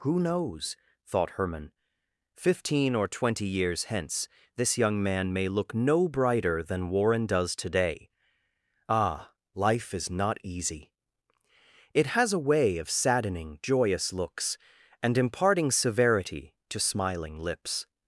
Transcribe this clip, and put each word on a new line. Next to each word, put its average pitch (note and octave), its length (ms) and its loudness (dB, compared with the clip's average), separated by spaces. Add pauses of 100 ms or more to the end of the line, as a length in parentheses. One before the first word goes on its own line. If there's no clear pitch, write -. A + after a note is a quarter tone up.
"Who D#3+ 180 2
knows?" E3 560 -2 (300)
thought F2+ 260 0
Hermann; E2 420 -4 (600)
"fifteen C#3+ 640 0
or G2+ 120 2
twenty A2+ 380 -2
years F#2 380 0
hence F2+ 440 -4 (280)
this B2 200 0
young G#2 280 2
man F#2+ 280 0
may F#2+ 160 0
look G2 280 -2
no D3 320 2
brighter A#2+ 560 0
than F#2 260 -4
Warren A2 380 2
does F2+ 280 0
today. F2 540 -2 (800)
Ah, G#2 440 0 (200)
life A2 400 0
is F2+ 160 -6
not G2 340 -2
easy! F2 480 -8 (1000)
It D3 220 4
has A#3 180 2
a F#3+ 60 0
way C#3 380 4
of D#2+ 120 -6
saddening F#2 720 0
joyous A#2 520 2
looks, - 440 -4 (460)
and A#2+ 140 2
imparting D3+ 560 2
severity G#2+ 840 2 (140)
to - 100 -8
smiling F2 580 -2
lips. - 520 -6 (180)